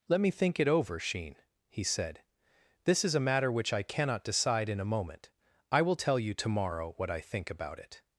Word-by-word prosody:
"Let 175 Hz, +2 st, +4 dB
me 195 Hz, -2 st, +4 dB
think 180 Hz, -2 st, 0 dB
it 155 Hz, -, +4 dB
over, 145 Hz, -, +3 dB
Sheen," 80 Hz, -5 st, -4 dB, 0.3 s
he -, -, -6 dB
said. -, -, -1 dB, 0.6 s
"This 180 Hz, +4 st, +5 dB
is 175 Hz, -5 st, +2 dB
a -, -, +5 dB
matter 130 Hz, -1 st, +3 dB
which 115 Hz, -1 st, 0 dB
I 100 Hz, -, 0 dB
cannot 130 Hz, -3 st, -1 dB
decide 110 Hz, 0 st, +2 dB
in 105 Hz, -2 st, -3 dB
a 95 Hz, -, -4 dB
moment. 105 Hz, -6 st, -4 dB, 0.4 s
I -, -, +6 dB
will 180 Hz, +3 st, +3 dB
tell 140 Hz, -5 st, +1 dB
you 105 Hz, -3 st, -3 dB
tomorrow 90 Hz, -6 st, -2 dB
what 95 Hz, -1 st, -4 dB
I 80 Hz, -2 st, -3 dB
think -, -, -7 dB
about -, -, -8 dB
it." -, -, -17 dB
115 Hz, 215 wpm, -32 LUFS, 95-155 Hz, 0.6 s, I